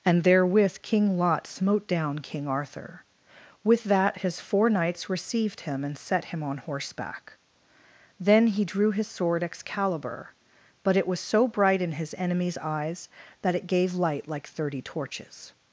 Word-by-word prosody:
And 175 Hz, -2 st, +5 dB
therewith 185 Hz, +2 st, +5 dB
King 210 Hz, -4 st, +2 dB
Lot 175 Hz, -3 st, +2 dB
smote 200 Hz, +2 st, 0 dB
down 155 Hz, -5 st, -1 dB
King 145 Hz, 0 st, -7 dB
Arthur. 135 Hz, +1 st, -6 dB, 0.6 s
With 230 Hz, +2 st, +5 dB
that 200 Hz, -1 st, +2 dB
his 185 Hz, -2 st, -3 dB
four 210 Hz, +4 st, +2 dB
knights 175 Hz, -4 st, 0 dB
received 210 Hz, +3 st, -2 dB
him 140 Hz, -3 st, -5 dB
and 145 Hz, 0 st, -5 dB
set 180 Hz, +4 st, -2 dB
him 170 Hz, -, -7 dB
on 140 Hz, -1 st, -4 dB
horseback. 140 Hz, 0 st, -8 dB, 0.9 s
Then 210 Hz, +4 st, +6 dB
he 210 Hz, -1 st, +1 dB
drew 205 Hz, +4 st, +2 dB
his 215 Hz, +1 st, -2 dB
sword 170 Hz, -5 st, -1 dB
Excalibur, 175 Hz, -1 st, -4 dB, 0.5 s
but 195 Hz, -1 st, +3 dB
it 190 Hz, -, +2 dB
was 180 Hz, -2 st, -1 dB
so 220 Hz, +7 st, +3 dB
bright 195 Hz, -5 st, +3 dB
in 175 Hz, -3 st, -2 dB
his 155 Hz, 0 st, -6 dB
enemies' 180 Hz, -1 st, -1 dB
eyes, 155 Hz, +3 st, -5 dB, 0.3 s
that 180 Hz, -2 st, +1 dB
it 180 Hz, +1 st, -4 dB
gave 180 Hz, 0 st, +1 dB
light 160 Hz, -5 st, -1 dB
like 150 Hz, -2 st, -7 dB
thirty 145 Hz, -4 st, -5 dB
torches. -, -, -9 dB
180 Hz, 160 wpm, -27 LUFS, 160-200 Hz, 0.9 s, Then